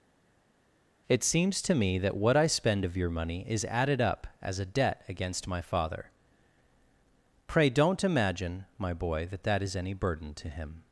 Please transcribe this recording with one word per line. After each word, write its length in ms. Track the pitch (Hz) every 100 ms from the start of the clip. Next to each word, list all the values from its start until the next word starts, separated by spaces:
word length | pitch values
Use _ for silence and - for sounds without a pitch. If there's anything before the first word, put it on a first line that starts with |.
| _ _ _ _ _ _ _ _ _ _ _
It 160 | 127
seems 380 | - 165 185 190
to 140 | -
me 240 | 160 98 92
that 180 | 95 98
what 180 | 101
I 120 | 139 160
spend 360 | - 117 101
of 140 | 92 90
your 140 | 87
money 340 | 85 82 87
is 200 | - 110
added 360 | 110 117 135 135
up 240 | 110 - - _
as 180 | - 95
a 60 |
debt 360 | 95 135 120 - -
against 400 | 90 92 90 -
my 120 | 90
father" 500 | - 90 80 - - _ _ _ _ _ _ _ _ _ _ _ _ _ -
"Pray 220 | 165 143
don't 360 | 123 156 190
imagine, 640 | 196 151 101 90 90 90 98 -
my 140 | 92
boy, 320 | 85 87 80
that 180 | 85 98
that 180 | 110 98
is 140 | 98
any 180 | 92 90
burden 400 | 98 95 80 78
to 120 | 73 82
him." 320 | 76 76 80 _